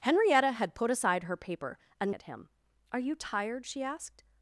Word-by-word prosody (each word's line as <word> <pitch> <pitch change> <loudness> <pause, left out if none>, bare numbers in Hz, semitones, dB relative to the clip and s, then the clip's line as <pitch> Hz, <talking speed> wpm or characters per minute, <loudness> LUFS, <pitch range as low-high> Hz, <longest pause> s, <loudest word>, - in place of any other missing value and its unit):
Henrietta 270 - +6
had 200 -8 -2
put 235 0 0
aside 180 -8 +3
her 180 0 -4
paper 175 -2 -8 0.2
and 200 0 0
at 200 - -7
him. - - -14 0.4
"Are 245 - -2
you 275 +5 -2
tired?" 235 0 -4
she 275 -2 -5
asked. 280 +4 -7
240 Hz, 190 wpm, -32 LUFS, 200-270 Hz, 0.4 s, Henrietta